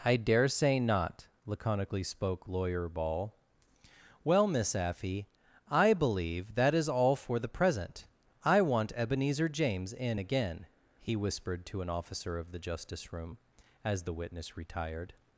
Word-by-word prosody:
"I 120 0 +5
dare 115 +3 +5
say 135 -1 +4
not," 110 -9 0 0.2
laconically 105 -2 -2
spoke 95 +2 -3
Lawyer 90 -2 -2
Ball. 80 +5 -3 0.9
"Well, 195 +7 +6
Miss 125 - +1
Afy, 95 +3 -3 0.4
I 210 +5 +7
believe 95 - -1
that 130 +4 +5
is 165 -2 +3
all 130 -1 +5
for 125 -2 -3
the 120 - -4
present. 170 - 0 0.4
I 190 +6 +7
want 115 - +2
Ebenezer 135 +6 +1
James 130 - -1
in 120 -4 -3
again," 100 -1 -2 0.3
he 115 -1 -2
whispered 95 -3 -3
to 100 - -6
an 90 - -6
officer 85 0 -5
of 85 +2 -11
the 90 - -8
justice 85 -1 -8
room, 85 -1 -10 0.4
as 100 -4 -2
the 90 - -5
witness 85 0 -9
retired. 80 0 -8
100 Hz, 150 wpm, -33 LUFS, 85-130 Hz, 0.9 s, I